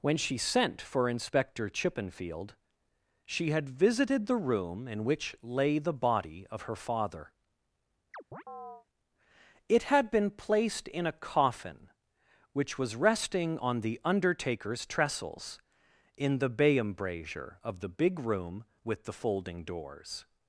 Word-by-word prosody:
When 145 Hz, +2 st, +3 dB
she 135 Hz, -3 st, 0 dB
sent 245 Hz, -, +2 dB
for 125 Hz, -2 st, +1 dB
Inspector 120 Hz, -2 st, 0 dB
Chippenfield 95 Hz, -, -4 dB, 0.7 s
she 165 Hz, -2 st, -1 dB
had 155 Hz, -3 st, 0 dB
visited 235 Hz, -, +4 dB
the 250 Hz, -, +2 dB
room 110 Hz, -, -2 dB
in 110 Hz, -2 st, -5 dB
which 150 Hz, +3 st, 0 dB
lay 135 Hz, +5 st, +2 dB
the 170 Hz, +3 st, -1 dB
body 105 Hz, -, 0 dB
of -, -, -10 dB
her -, -, -6 dB
father. -, -, -4 dB, 2.4 s
It 235 Hz, 0 st, +6 dB
had 280 Hz, -5 st, +5 dB
been 210 Hz, -3 st, +3 dB
placed 215 Hz, +1 st, 0 dB
in 175 Hz, +2 st, -4 dB
a 160 Hz, -, 0 dB
coffin 130 Hz, -, 0 dB, 0.6 s
which 140 Hz, 0 st, -2 dB
was 125 Hz, -4 st, -2 dB
resting 190 Hz, -, +2 dB
on 125 Hz, -3 st, -1 dB
the 110 Hz, +1 st, -3 dB
undertaker's 155 Hz, -, +1 dB
trestles -, -, -2 dB, 0.6 s
in 140 Hz, 0 st, +1 dB
the 135 Hz, 0 st, +1 dB
bay 145 Hz, +4 st, +6 dB
embrasure 95 Hz, -8 st, -5 dB
of 95 Hz, -, -7 dB
the 100 Hz, -, -7 dB
big 170 Hz, -, +1 dB
room 105 Hz, -5 st, -4 dB, 0.2 s
with -, -, -4 dB
the -, -, -7 dB
folding 90 Hz, -3 st, -4 dB
doors. 80 Hz, -4 st, -10 dB
130 Hz, 130 wpm, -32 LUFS, 105-170 Hz, 2.4 s, It